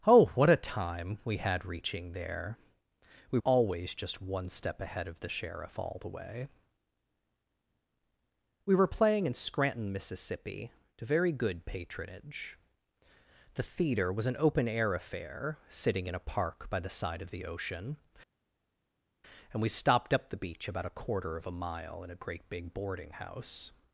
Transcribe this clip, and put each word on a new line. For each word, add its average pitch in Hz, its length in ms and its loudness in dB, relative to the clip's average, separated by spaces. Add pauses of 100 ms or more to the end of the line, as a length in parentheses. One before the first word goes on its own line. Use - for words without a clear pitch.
Oh 220 260 12
what 139 160 8
a 165 60 10
time 87 680 -4
we 107 140 0
had 90 260 0
reaching 87 500 -6
there. 87 440 -6 (720)
We 131 140 2
always 98 500 4
just - 260 -6
one 92 300 -4
step - 300 -4
ahead 90 280 -6
of 85 120 -12
the 85 80 -8
sheriff 82 500 -8
all - 240 -6
the 95 60 -8
way. 95 400 -8 (2250)
We 196 80 6
were 185 120 8
playing 214 400 4
in 127 60 0
Scranton, 120 580 0
Mississippi, 98 800 -4 (280)
to 113 80 -10
very 165 260 2
good 101 320 -2
patronage. - 960 -10 (960)
The 131 80 -2
theatre 107 500 2
was 107 140 0
an 127 120 0
open 147 300 4
air 110 240 0
affair, 92 680 -6 (100)
sitting 95 380 0
in 87 80 -4
a 90 60 -4
park - 480 -4
by 95 100 -2
the 92 120 -4
side 85 320 -2
of 85 80 -10
the 90 160 -8
ocean, 87 500 -6 (1600)
and 110 100 0
we 113 60 2
stopped - 460 4
up - 160 -2
the 98 60 -6
beach 90 300 -8
about 90 200 -4
a - 100 -10
quarter 92 400 -4
of 82 100 -8
a 92 60 -6
mile 85 500 -6
in 90 80 -12
a 87 120 -14
great 85 260 -10
big 87 240 -8
boarding 92 380 -6
house. - 600 -8 (220)